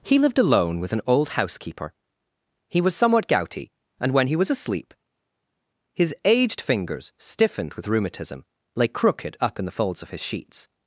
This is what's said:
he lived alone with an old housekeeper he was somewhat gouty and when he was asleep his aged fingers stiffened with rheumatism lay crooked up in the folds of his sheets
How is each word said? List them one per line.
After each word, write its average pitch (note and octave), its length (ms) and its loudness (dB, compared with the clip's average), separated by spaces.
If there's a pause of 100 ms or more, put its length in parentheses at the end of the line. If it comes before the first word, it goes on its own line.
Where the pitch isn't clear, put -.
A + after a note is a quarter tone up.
he C#4 180 2
lived C#4 200 4
alone F#2+ 400 4
with F2+ 140 -4
an A2 120 -2
old C#3 240 2
housekeeper - 640 -6 (760)
he F3 120 2
was F3 140 0
somewhat A#3 320 2
gouty F2 440 -2 (280)
and C3 140 0
when C3 140 4
he D3 100 -2
was F3+ 140 0
asleep - 440 -4 (1000)
his E3+ 220 0 (100)
aged A#3 360 2
fingers E2+ 560 -4
stiffened - 580 -2
with F2 120 -10
rheumatism G2 560 -2 (320)
lay A#2+ 120 2
crooked - 520 0
up A#2+ 200 -2
in F#2+ 60 -2
the F2+ 120 -6
folds G2 280 -2
of - 80 -16
his - 100 -10
sheets - 460 -10 (200)